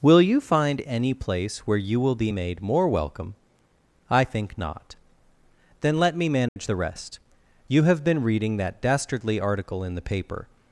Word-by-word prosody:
"Will 165 +4 +10
you 230 +11 +4
find 150 - +2
any 125 +1 0
place 100 -2 -4
where 105 -1 +2
you 105 +4 -1
will 130 0 +2
be 110 -2 -1
made 90 -2 -5
more 165 - +2
welcome?" 75 - -3 0.7
"I 125 +1 +6
think 110 -6 -6
not." - - -9 0.9
"Then 150 +1 +2
let 175 0 +3
me 170 -2 0
manage 125 -7 -1
the 105 - -1
rest. 90 -2 -6 0.5
You 150 +4 +5
have 165 -2 +4
been 165 -4 +2
reading 110 -2 0
that 95 -3 -4
dastardly 130 -5 0
article 100 -1 -3
in 90 -1 -7
the 85 - -10
paper. 95 -3 -6
115 Hz, 175 wpm, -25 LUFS, 100-150 Hz, 0.9 s, Will